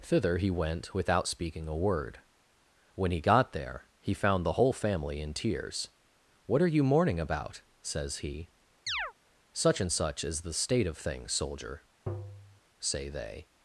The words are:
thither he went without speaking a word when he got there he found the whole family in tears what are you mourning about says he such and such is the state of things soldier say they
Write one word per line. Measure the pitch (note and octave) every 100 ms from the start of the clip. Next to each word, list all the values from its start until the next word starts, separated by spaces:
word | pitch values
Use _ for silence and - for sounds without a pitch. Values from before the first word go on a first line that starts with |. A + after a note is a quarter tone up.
thither | - E3+ F#2 F2
he | G2
went | F2 D#2+ E2+ -
without | F#2+ F2+ F2 -
speaking | - E2 D#2+ D#2
a | D#2
word | G2+ E2 A#1+ - _ _ _ _ _ _ _
when | - F#2
he | F2
got | G2 A2+ C3
there | E2+ B1+ B1+ - _
he | -
found | G2 G2+ F#2+
the | E2+
whole | D#2+ C3
family | - G#2+ F#2 C#2+ D2
in | D2+
tears | D#2 A2+ D2+ - - - _ _ _ _ _ -
what | B2+
are | F3+
you | D3+
mourning | C3+ C#3+ F3 E2
about | D#2 D2+ A1+ - _ _
says | - D#2+ C#2 -
he | D2+ C#2+ F2 _ _ _ - C6+ E5 - _ _ _
such | - - -
and | F#2
such | - D#2+ -
is | C#2+ D#2+
the | E2+
state | E2+ - B2+ F#2
of | -
things | - C2 B1
soldier | - C#2+ C#2+ A#1+ C2+ _ _ - G2+ - - - - _ _
say | - D2+ C#2
they | C#2+ G#1+ G#1 - _